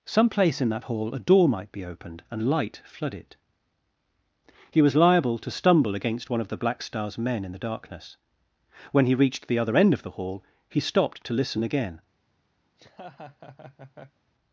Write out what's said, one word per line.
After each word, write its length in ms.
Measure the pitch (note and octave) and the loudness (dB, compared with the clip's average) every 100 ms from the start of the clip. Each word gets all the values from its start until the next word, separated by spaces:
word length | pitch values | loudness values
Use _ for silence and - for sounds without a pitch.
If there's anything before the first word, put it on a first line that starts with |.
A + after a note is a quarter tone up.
Some 240 | - - A#3 | 0 2 2
place 320 | - F3+ C#3+ | 4 0 2
in 80 | B2 | -2
that 160 | A2 | -2
hall 280 | - A2+ A2 | -6 -6 -4
a 60 | - | -6
door 280 | G2+ F#3+ E3+ | 4 6 6
might 240 | G2+ G2+ | 2 -6
be 140 | G2+ | -12
opened, 380 | F2+ E2+ F2 E2+ _ | -10 -12 -14 -16 _
and 180 | A2 A2+ | -4 -2
light 320 | D#3+ A2 - | -2 -4 -10
flood 280 | - - C#3+ | -20 -10 -10
it. 220 | G2 - - _ _ _ _ _ _ _ _ _ _ _ _ _ | -10 -16 -20 _ _ _ _ _ _ _ _ _ _ _ _ _
He 100 | D#3+ | 2
was 140 | D3 | 4
liable 420 | C3 F3 F3+ C3+ A#2 | 6 4 4 0 -4
to 120 | - | -8
stumble 440 | - F#3 F3 A2+ | 0 4 4 2
against 340 | G2+ A#2 A2+ - | -2 -4 -6 -4
one 120 | A#2 | -6
of 60 | A2 | -4
the 100 | G#2+ | -4
Black 240 | A#2 A#2+ | -4 -6
Star's 360 | - A2+ G#2+ G#2+ | -10 -8 -8 -6
men 280 | A#2+ A#2 | -6 -4
in 60 | F#2+ | -8
the 80 | F#2+ | -8
darkness. 580 | A2+ A2+ - F2 - _ _ _ _ _ _ - - | -8 -10 -12 -18 -18 _ _ _ _ _ _ -20 -2
When 140 | C#3 B2 | 2 2
he 80 | |
reached 340 | B2+ C3+ - - | 4 2 0 -4
the 100 | A#2 | -2
other 180 | A2+ B2 | 2 4
end 160 | G3+ | 4
of 100 | B2 | 2
the 100 | G2 | -4
hall 320 | - F#2 F#2+ _ _ _ | -8 -8 -8 _ _ _
he 100 | - | -4
stopped 440 | - G3+ C#3+ - | 0 0 0 -4
to 100 | - | -4
listen 280 | A#2 B2+ A#2+ | -2 -2 -4
again. 380 | A2+ C#3+ G#2 E2 _ _ _ _ _ _ _ _ _ - F3+ - D3 C#3 D3+ C#3 D3 _ C3+ - C#3 _ _ _ _ | -4 -4 -4 -10 _ _ _ _ _ _ _ _ _ -20 -20 -18 -20 _ -20 -20 -20 _ -20 -20 -20 _ _ _ _